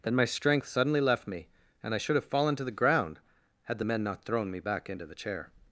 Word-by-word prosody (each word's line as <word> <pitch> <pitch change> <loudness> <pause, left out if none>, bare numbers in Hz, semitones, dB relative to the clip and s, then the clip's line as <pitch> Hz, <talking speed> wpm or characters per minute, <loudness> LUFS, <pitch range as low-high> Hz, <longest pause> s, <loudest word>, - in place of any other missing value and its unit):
Then 115 +2 0
my 125 -1 +6
strength 145 +4 +2
suddenly 145 +4 +2
left 125 -5 +3
me, 90 -4 -8 0.4
and 110 +2 -4
I - - +2
should 150 +8 0
have 145 - +2
fallen 145 +1 +2
to 135 - -5
the 125 - -4
ground, - - +3 0.4
had - - -5
the 110 - -2
men 110 0 0
not 100 -2 -5
thrown 110 -4 -2
me 90 - -7
back 105 +1 -4
into 90 -3 -8
the 75 - -17
chair. - - -7
115 Hz, 250 wpm, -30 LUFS, 100-135 Hz, 0.4 s, my